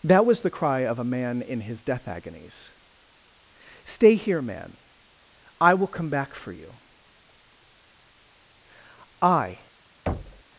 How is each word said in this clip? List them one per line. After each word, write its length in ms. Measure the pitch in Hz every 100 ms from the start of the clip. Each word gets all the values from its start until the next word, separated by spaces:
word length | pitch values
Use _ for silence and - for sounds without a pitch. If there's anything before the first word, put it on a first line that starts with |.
that 220 | 160 185
was 160 | 233 226
the 80 | 180
cry 320 | - 151 131
of 180 | 127 117
a 40 |
man 380 | 120 127 123 123
in 200 | 120 123
his 220 | 104 113
death 240 | - 123 -
agonies. 680 | 87 - 82 85 - - - - _ _ _ _ _ _ - - -
Stay 320 | - - 220
here 260 | 226 - 170
man, 360 | 120 90 87 - - _ _ _ _ _ - _
I 140 | 170
will 140 | 185 190
come 220 | - 165
back 240 | 143 135
for 200 | - -
you. 220 | 82 78 - - - _ _ _ _ _ _ _ _ _ _ _ _ - _ _ - - - - - - -
I 400 | 180 170 95 92 - _ _ _ - - - - -